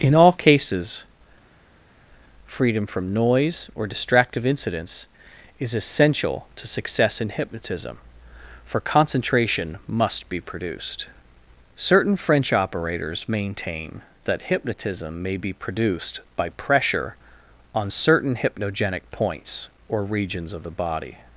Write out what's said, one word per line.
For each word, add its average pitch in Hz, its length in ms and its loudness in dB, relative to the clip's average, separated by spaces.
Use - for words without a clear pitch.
In 135 140 6
all 170 160 10
cases, 135 720 2
freedom 110 400 0
from 92 260 -4
noise 127 640 2
or 107 120 -4
distractive 123 560 2
incidents 90 640 -2
is 120 160 -2
essential 123 800 2
to - 100 -8
success - 560 0
in 107 80 -2
hypnotism, 87 680 -6
for - 140 -2
concentration 117 1000 2
must 110 420 0
be 90 100 -4
produced. - 680 -10
Certain 196 380 4
French 147 360 2
operators 85 760 -2
maintain 95 760 -6
that 92 220 -2
hypnotism 90 760 -4
may 95 140 -4
be 95 160 -6
produced 95 680 -4
by 85 100 -2
pressure - 680 0
on 101 160 -2
certain 135 480 2
hypnogenic 101 720 -2
points - 600 -4
or 104 160 -2
regions 98 480 -4
of 82 120 -10
the 82 140 -10
body. 80 420 -4